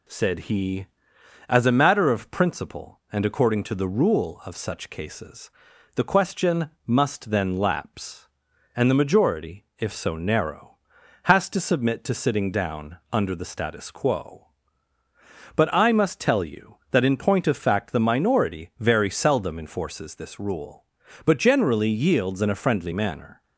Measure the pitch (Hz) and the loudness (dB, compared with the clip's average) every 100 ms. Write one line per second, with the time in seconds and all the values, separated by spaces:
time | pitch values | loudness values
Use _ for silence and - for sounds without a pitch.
0 | _ - 101 87 - 104 95 95 95 _ | _ -2 -2 -2 -2 -2 -2 -4 -8 _
1 | _ _ - - - 123 120 123 156 202 | _ _ -20 -20 0 2 4 6 4 4
2 | 160 110 - - 180 - - - - - | 2 0 -4 -2 -2 -2 -10 -10 -14 -20
3 | _ 107 104 - 120 107 - 95 95 101 | _ -2 -2 2 0 0 -4 -4 -2 0
4 | 190 185 85 - - - - 87 - - | 2 2 -2 -8 -14 -10 -10 -10 -10 -12
5 | 78 - - - - _ - _ _ - | -12 -14 -18 -20 -20 _ -20 _ _ -6
6 | - 196 185 - 180 170 156 _ - 120 | 2 2 2 0 0 0 -4 _ 0 0
7 | 143 - 113 104 92 92 101 76 - - | 0 -4 -2 0 0 0 0 -2 -8 -18
8 | - - _ _ _ _ _ - 123 135 | -18 -18 _ _ _ _ _ 0 2 2
9 | 143 202 160 80 80 95 _ _ 107 - | 4 4 2 -2 -10 -14 _ _ -6 -2
10 | 95 80 90 113 80 73 - _ _ _ | -4 -2 0 0 0 -8 -20 _ _ _
11 | - _ - 185 - 196 - 160 117 117 | -20 _ 2 2 2 -6 -2 0 0 -2
12 | - 120 135 107 98 98 87 78 76 87 | -6 -2 0 0 0 -2 -4 -6 -12 -16
13 | _ 110 95 87 90 - 78 78 - - | _ -2 0 -4 -8 -6 -8 -8 -18 -4
14 | - 85 - - _ _ _ _ _ _ | -2 -2 -6 -20 _ _ _ _ _ _
15 | _ _ - - - - 156 170 226 220 | _ _ -20 -20 -6 0 2 4 4 4
16 | 196 - - 110 80 76 - - _ 131 | 0 -2 0 0 -2 -10 -20 -20 _ 2
17 | 127 135 - 196 170 139 131 101 - 120 | 4 2 2 2 2 0 2 0 0 0
18 | 113 120 196 262 95 80 82 _ 113 113 | 2 2 2 2 0 -6 -16 _ 2 4
19 | 101 - 151 135 90 80 78 - 78 - | 2 2 2 2 0 -6 -8 -8 -8 -10
20 | - - 80 - 101 85 73 - _ _ | -14 -14 -16 -8 -6 -6 -8 -16 _ _
21 | - - - 151 233 277 170 110 107 110 | -20 -2 0 4 4 4 4 2 2 2
22 | 156 147 92 95 104 98 135 107 85 87 | 2 2 0 0 0 0 0 0 -2 -2
23 | 107 73 73 - _ | -4 -6 -14 -20 _